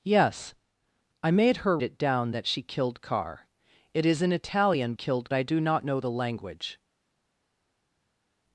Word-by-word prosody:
"Yes. 200 +1 +3 0.7
I 160 - +3
made 225 +7 +6
her 190 -4 +2
it 125 - -4
down 125 -5 +1
that 115 -1 -6
she 140 - +1
killed 125 -2 -4
Carr. - - -5 0.5
It 160 +1 +1
is 165 0 +3
in 180 0 +3
Italian 175 -9 +1
killed 125 +1 -3
I 130 -1 +2
do 160 +5 0
not 155 -2 +1
know 135 -2 -1
the 130 -2 -3
language. 120 -2 -6
145 Hz, 145 wpm, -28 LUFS, 125-175 Hz, 0.7 s, made